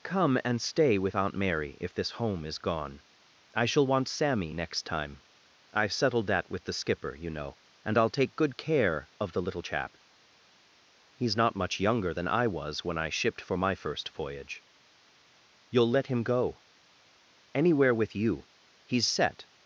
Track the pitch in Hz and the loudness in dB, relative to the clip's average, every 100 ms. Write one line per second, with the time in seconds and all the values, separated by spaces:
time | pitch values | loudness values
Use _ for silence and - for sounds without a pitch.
0 | - 190 160 127 123 120 - - 151 101 | -2 2 4 2 2 -2 -2 2 4 4
1 | 95 98 98 - 98 80 73 - 90 - | 2 0 -2 0 0 0 -4 -6 -6 -4
2 | 90 - 117 92 78 - - 82 73 69 | -6 -2 -4 -2 -6 -4 -4 -4 -6 -12
3 | _ _ _ _ _ 110 117 151 135 131 | _ _ _ _ _ -2 2 2 4 2
4 | 127 - 151 120 80 80 82 - - 80 | 0 -2 0 0 -2 -4 -6 -6 -6 -6
5 | 73 71 _ _ _ _ _ 107 107 - | -6 -12 _ _ _ _ _ -2 0 2
6 | 135 120 104 92 - 92 - - - 104 | 2 2 2 0 0 -8 -6 -6 -2 -4
7 | 71 69 82 78 71 - _ _ 107 107 | -4 -8 -8 -6 -8 -12 _ _ 0 2
8 | 113 - 131 - 156 - - 156 101 76 | 2 2 -2 0 -2 -2 -2 2 2 0
9 | - _ 101 95 90 87 - 76 64 _ | -6 _ -4 -2 -4 -6 -6 -6 -6 _
10 | _ _ _ _ _ _ _ _ _ _ | _ _ _ _ _ _ _ _ _ _
11 | _ _ 120 104 113 98 90 - 95 120 | _ _ -2 2 2 2 -4 0 2 2
12 | 90 80 87 110 120 80 73 76 87 82 | 0 -2 0 0 0 -2 -6 -6 -4 -4
13 | 80 - 117 - - 92 95 92 78 71 | -4 -2 -4 -4 -6 -2 0 -2 -6 -8
14 | - - 73 69 71 - _ _ _ _ | -10 -10 -8 -10 -12 -16 _ _ _ _
15 | _ _ _ _ _ _ _ 117 117 131 | _ _ _ _ _ _ _ 2 4 2
16 | 131 123 113 123 98 - _ _ _ _ | 0 -2 0 0 -2 -6 _ _ _ _
17 | _ _ _ _ _ 135 175 147 135 113 | _ _ _ _ _ 2 4 6 6 4
18 | 107 98 113 73 - _ _ _ - 123 | 2 2 0 0 -6 _ _ _ -2 0
19 | 110 - 135 - - _ | 2 2 0 0 -20 _